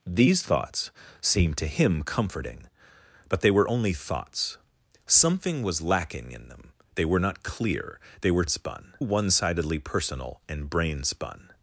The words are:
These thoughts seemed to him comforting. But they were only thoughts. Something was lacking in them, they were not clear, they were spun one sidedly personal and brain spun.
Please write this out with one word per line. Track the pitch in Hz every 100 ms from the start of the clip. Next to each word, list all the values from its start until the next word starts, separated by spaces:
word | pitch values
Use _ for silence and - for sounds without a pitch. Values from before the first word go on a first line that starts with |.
These | - 90 127 185
thoughts | - 71 - - - - - -
seemed | - - 82 73
to | 76
him | 71 139 80
comforting. | 73 - 98 73 60 62 - _ - - - - _
But | 95
they | 104
were | 98 101
only | 120 107
thoughts. | 87 - 64 - - - - _ _ _ _ -
Something | - 165 185 190 151
was | 104 82
lacking | 82 92 85 67 60
in | 58 58
them, | - - _ _
they | -
were | 82 90
not | 95 -
clear, | - - 113 69 - - - -
they | 98
were | 87 87
spun | - - - - -
one | 117 101 101
sidedly | - 87 85 78 80
personal | - 98 - 67 64 - -
and | 76 71
brain | 85 82 73
spun. | 69 - - - - -